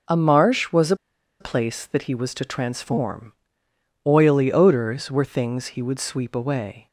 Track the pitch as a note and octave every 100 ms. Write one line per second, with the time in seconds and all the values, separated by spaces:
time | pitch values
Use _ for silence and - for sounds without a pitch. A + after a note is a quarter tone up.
0 | - E3+ D#3+ D3 G3 C4 - E3+ D#3 F#3+
1 | _ _ _ _ - C3 A#2 - - C#3+
2 | - B2 B2+ - C3 - B2 A#2+ - A#2
3 | A2+ F2 G#2+ _ _ _ _ _ _ _
4 | D3 D3 D#3 C#3+ C3+ D3 F#3+ B2+ A2+ C3
5 | - C#3 C#3 C#3+ A#2+ B2+ - - B2 C3
6 | - C3+ A#2+ B2+ B2 C#3 G2+ - _